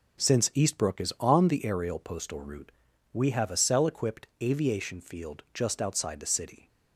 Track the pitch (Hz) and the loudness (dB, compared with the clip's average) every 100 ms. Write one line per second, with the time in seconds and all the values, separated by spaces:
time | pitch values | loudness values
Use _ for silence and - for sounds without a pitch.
0 | _ - - 127 - 139 147 - 98 - | _ -4 2 4 4 2 0 2 -2 0
1 | 92 - 117 156 180 147 113 92 87 80 | -8 -2 4 6 6 2 -2 -2 -4 -6
2 | - 85 - 76 71 73 69 _ _ _ | -8 -10 -8 -10 -10 -14 -16 _ _ _
3 | _ 110 139 123 107 90 - 127 156 - | _ 0 0 0 -2 0 2 4 2 0
4 | 113 - - _ 120 143 143 101 - 90 | -4 -4 -20 _ -2 0 0 0 -4 -12
5 | - 87 82 73 _ - 117 - 101 - | -12 -10 -10 -12 _ -4 -2 0 -2 -2
6 | 82 76 - - 85 - _ _ _ | -6 -8 -4 -4 -4 -14 _ _ _